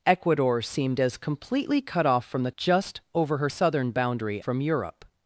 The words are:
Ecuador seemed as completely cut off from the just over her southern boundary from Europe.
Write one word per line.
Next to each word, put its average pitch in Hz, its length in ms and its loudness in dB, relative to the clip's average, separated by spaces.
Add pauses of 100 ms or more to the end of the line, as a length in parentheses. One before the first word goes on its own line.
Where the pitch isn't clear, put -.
Ecuador 139 580 2
seemed 131 360 -2
as 127 160 2
completely 269 640 -2
cut 165 280 0
off 123 180 2
from - 160 -4
the 123 160 -2
just - 440 0 (120)
over 151 260 0
her 143 100 0
southern 143 440 0
boundary 113 520 -2
from 123 200 -4
Europe. 139 460 -4 (200)